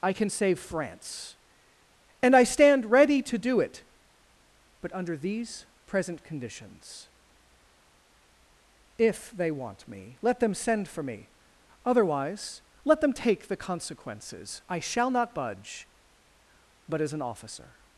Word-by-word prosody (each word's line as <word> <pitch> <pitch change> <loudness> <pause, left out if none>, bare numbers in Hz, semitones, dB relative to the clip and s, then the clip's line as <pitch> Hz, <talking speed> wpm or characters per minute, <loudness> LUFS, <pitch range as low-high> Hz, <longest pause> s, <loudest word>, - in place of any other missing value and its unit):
I 190 +1 +2
can 210 +2 -1
save 190 -3 +1
France, - - -9 0.9
and 250 +1 +8
I 255 - +11
stand 280 0 +7
ready 275 +4 +7
to 245 -2 -3
do 250 +4 +1
it, - - -3 1.0
but 175 -1 -10
under 175 -3 -6
these 215 +9 -7 0.2
present 180 -5 -4
conditions. 130 -10 -14 1.9
If 225 0 +1
they 180 -7 -2
want 125 -9 -10
me, 100 +6 -17
let 245 +3 +1
them 225 -5 +1
send 225 -3 -1
for 160 - -9
me; 120 -7 -11 0.5
otherwise, 200 - 0 0.2
let 310 +1 +5
them 295 -3 +3
take 220 -3 -1
the 195 -3 -5
consequences; 180 -2 -10
I 180 -2 -4
shall 240 +9 0
not 240 -1 0
budge 100 +1 -9 1.0
but 160 0 -3
as 155 -1 -2
an 155 - -6
officer." 110 -2 -11
200 Hz, 130 wpm, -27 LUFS, 160-240 Hz, 1.9 s, I